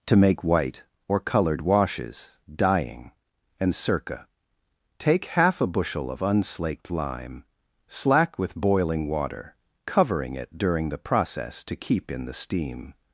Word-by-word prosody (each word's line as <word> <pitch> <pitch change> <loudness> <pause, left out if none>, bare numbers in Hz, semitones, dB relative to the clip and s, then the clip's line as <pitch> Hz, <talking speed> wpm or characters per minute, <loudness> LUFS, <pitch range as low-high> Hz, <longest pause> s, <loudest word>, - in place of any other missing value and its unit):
To - - +6
Make 100 -2 +6
White 80 -6 +1 0.2
or 100 +1 +2
Colored 85 -5 +1
Washes, 100 +3 0 0.2
Dyeing, 80 -9 0 0.5
and 95 -2 +1
circa. - - -2 0.7
Take 160 +4 +3
half 175 +1 +3
a - - +3
bushel 65 -6 -3
of 65 - -10
unslaked 95 -5 -1
lime, 65 -7 -6 0.4
slack 160 +5 +3
with 95 -1 -4
boiling 85 -6 +1
water, 75 -3 -5 0.3
covering 65 +1 +1
it 80 - -10
during 80 -5 0
the 75 - -5
process - - -2
to - - -6
keep - - -2
in 65 0 -6
the - - -9
steam. 65 -8 -4
85 Hz, 135 wpm, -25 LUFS, 75-100 Hz, 0.7 s, To